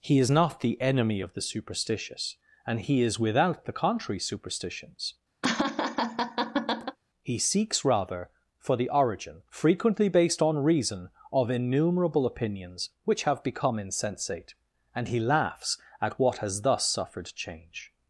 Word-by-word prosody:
He 145 - +4
is 130 0 +5
not 155 +1 +4
the 120 -1 -1
enemy 120 -6 +2
of 90 -1 -8
the - - -8
superstitious, - - -4 0.3
and 115 0 -1
he 135 -1 +2
is 115 -2 +1
without 115 +9 +2
the - - -6
contrary 225 +1 -1
superstitions. - - -6 2.1
He - - -3
seeks 210 -2 +3
rather 95 -8 0 0.3
for 130 - +1
the 125 +1 -1
origin, 130 -10 0
frequently 200 +6 +3
based 170 -3 +4
on 155 -2 +3
reason, 115 - +1 0.2
of 130 -3 +2
innumerable 150 +4 +2
opinions 95 -7 -6
which 220 -1 +1
have 145 -4 +1
become 130 -3 -1
insensate, 95 -1 -5 0.4
and 120 -1 -4
he 120 0 0
laughs 115 +2 +1 0.2
at - - -3
what 125 -1 +3
has 105 -1 -3
thus - - +3
suffered - - -2
change. 85 -1 -11
125 Hz, 135 wpm, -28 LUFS, 110-155 Hz, 2.1 s, is